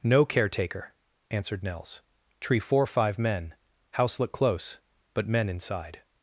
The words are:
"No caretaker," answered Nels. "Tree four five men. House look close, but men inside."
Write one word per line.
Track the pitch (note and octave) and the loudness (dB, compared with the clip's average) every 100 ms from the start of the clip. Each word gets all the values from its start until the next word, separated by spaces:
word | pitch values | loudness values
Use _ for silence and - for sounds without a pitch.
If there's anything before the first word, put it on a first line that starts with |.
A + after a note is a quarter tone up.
"No | A#2+ C3 | 6 4
caretaker," | - C3 G#2 - F2+ F#2+ - _ _ _ _ | 6 2 2 0 -4 -4 -12 _ _ _ _
answered | G#2+ - G2+ | -4 -4 -4
Nels. | F#2+ E2 - - _ _ _ _ | -6 -6 -10 -10 _ _ _ _
"Tree | - A#2+ | 0 0
four | - C#3 C#3 | 4 2 2
five | - G#2+ G2+ | 2 0 0
men. | A2+ G2 E2 - _ _ _ | -2 -2 -6 -14 _ _ _
House | - B2 - | 0 0 0
look | B2 | -2
close, | - C3 F2 - - _ _ _ | 2 0 0 -6 -10 _ _ _
but | - G2+ | -6 -2
men | A2+ G#2 | 0 0
inside." | F2+ - F#2 D#2 - _ _ | -4 -4 -6 -8 -16 _ _